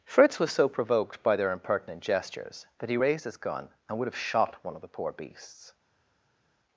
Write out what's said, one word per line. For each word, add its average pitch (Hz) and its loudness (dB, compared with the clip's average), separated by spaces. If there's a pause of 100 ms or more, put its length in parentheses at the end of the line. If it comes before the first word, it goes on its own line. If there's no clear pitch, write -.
Fritz - 6
was 165 0
so 147 4
provoked 113 -2
by 107 4
their 98 0
impertinent 90 -4
gestures - -4 (140)
that 113 -8
he 120 0
raised 143 0
his 117 -10
gun 69 -8 (200)
and 110 -6
would 123 -2
have 113 -8
shot - 0
one 82 -10
of 80 -14
the 80 -16
poor 78 -6
beasts. - -18 (1040)